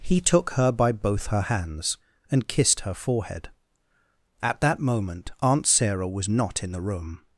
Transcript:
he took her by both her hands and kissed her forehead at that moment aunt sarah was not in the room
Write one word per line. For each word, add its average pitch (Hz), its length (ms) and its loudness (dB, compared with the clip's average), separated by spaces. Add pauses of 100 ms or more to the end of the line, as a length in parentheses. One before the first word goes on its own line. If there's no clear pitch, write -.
he 180 180 4
took 175 320 4
her 127 200 4
by 120 200 2
both 104 360 -2
her 104 140 0
hands 87 560 -4 (320)
and 135 200 2
kissed - 340 2
her 98 140 -6
forehead - 540 -6 (920)
at 120 200 -2
that 147 180 2
moment 101 520 -2 (120)
aunt 135 240 2
sarah 95 420 2
was 95 200 -4
not 107 340 -2
in 90 80 -8
the 87 100 -8
room 85 440 -6 (120)